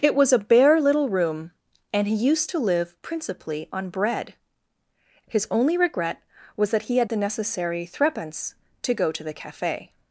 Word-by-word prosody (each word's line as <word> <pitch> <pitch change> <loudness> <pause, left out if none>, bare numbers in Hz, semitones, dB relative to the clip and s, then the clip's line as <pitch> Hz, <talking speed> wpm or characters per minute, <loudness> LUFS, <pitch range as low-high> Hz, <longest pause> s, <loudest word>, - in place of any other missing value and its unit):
It 295 -1 +4
was 275 -2 +5
a 250 - +7
bare 260 +9 +7
little 285 -1 +3
room, 165 -4 -1 0.4
and 205 0 +1
he 220 +5 +1
used 310 0 +2
to 340 - -2
live 175 - -1
principally 185 - -6
on 190 -1 -5
bread. 210 +6 -2 0.9
His 215 -2 -1
only 285 +10 +2
regret 185 - 0 0.4
was 210 +1 +1
that 220 +2 -1
he 245 - +2
had 240 -3 +2
the 225 - -2
necessary 200 -5 -2
threepence 175 - -2 0.3
to 245 - 0
go 160 - 0
to 155 - -7
the 155 -1 -7
cafe. - - -6
215 Hz, 170 wpm, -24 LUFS, 175-275 Hz, 0.9 s, a